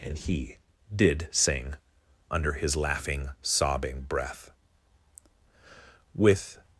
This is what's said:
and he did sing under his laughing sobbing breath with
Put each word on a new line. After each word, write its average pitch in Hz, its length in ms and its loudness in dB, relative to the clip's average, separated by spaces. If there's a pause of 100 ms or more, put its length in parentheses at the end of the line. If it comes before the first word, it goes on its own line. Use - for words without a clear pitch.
and 76 160 -8
he 71 400 -4 (360)
did 82 360 4
sing 67 460 0 (560)
under 78 220 0
his 73 220 -2
laughing 71 540 -4 (140)
sobbing 67 580 0
breath 67 480 -6 (1700)
with - 460 4 (180)